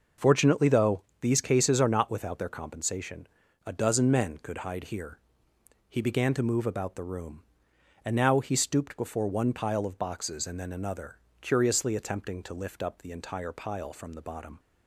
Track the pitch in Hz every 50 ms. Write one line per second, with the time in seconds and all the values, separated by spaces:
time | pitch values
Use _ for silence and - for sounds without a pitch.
0 | _ _ _ _ - 131 139 - - 139 160 - 147 143 135 117 107 107 101 92
1 | _ _ _ _ - 120 135 135 - - 135 127 120 - 135 123 135 117 110 110
2 | 117 - 113 101 - 85 90 - 92 87 - - 82 78 - 87 85 - 87 95
3 | 90 - - 80 - _ _ _ _ _ _ _ _ - 92 - 113 110 113 123
4 | 127 131 135 131 107 85 76 - - - 85 - - 92 90 92 87 - 113 98
5 | 82 71 76 _ _ _ _ _ _ _ _ _ _ _ _ _ _ _ - 127
6 | 110 123 113 127 123 135 135 139 123 117 117 117 117 117 95 101 95 90 - -
7 | 87 90 92 90 85 80 76 80 _ _ _ _ _ _ _ _ _ _ _ _
8 | _ 110 113 120 127 131 135 135 131 - 135 123 - - - 143 143 - - -
9 | 120 - - 113 107 101 92 107 117 123 120 - 113 107 107 107 101 98 90 _
10 | 95 90 87 - - - 82 76 - 90 87 92 92 90 90 90 98 98 92 85
11 | 76 - - _ _ _ _ _ - - 135 123 123 120 113 - - 135 110 101
12 | - - 101 98 - - 92 90 90 - 87 87 95 95 - _ 92 87 - -
13 | - 87 85 85 - - 95 92 87 85 82 - - 107 104 95 80 - 80 -
14 | - 87 80 78 76 82 82 80 78 80 76 - _ _ _ _ _